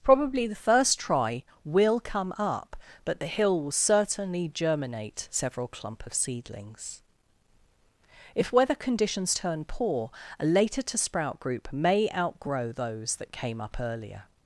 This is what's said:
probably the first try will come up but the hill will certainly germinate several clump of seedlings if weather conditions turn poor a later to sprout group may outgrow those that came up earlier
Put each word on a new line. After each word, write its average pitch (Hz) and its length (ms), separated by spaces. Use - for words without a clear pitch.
probably 269 440
the 208 80
first 247 440
try 123 440
will 214 340
come 190 380
up 185 380
but - 160
the 143 60
hill 190 360
will 143 100
certainly 196 760
germinate 135 840
several 123 380
clump - 380
of - 80
seedlings 110 880
if - 200
weather 254 220
conditions 208 600
turn 160 320
poor 139 460
a 147 60
later 202 380
to - 140
sprout - 420
group 127 340
may 185 420
outgrow 143 580
those 113 420
that - 160
came 113 280
up 110 200
earlier 110 460